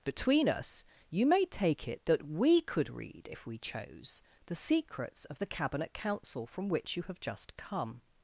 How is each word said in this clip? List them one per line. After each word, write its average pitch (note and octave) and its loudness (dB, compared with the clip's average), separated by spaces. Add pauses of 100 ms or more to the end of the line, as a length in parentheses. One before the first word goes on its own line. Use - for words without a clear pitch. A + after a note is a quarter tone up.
Between C4+ 4
us - 2 (260)
you G3 2
may F#4 4
take - 0
it - -8
that D#3+ 2
we B3+ 4
could D3 -2
read, G#2+ -12
if - -14
we A2+ -8
chose, - -8 (240)
the E3+ -2
secrets - 2
of - -12
the G#3 -4
Cabinet - -4
Council G3 -4
from G3 -8
which - -2
you - -4
have - -10
just - -6
come." B2 -6 (220)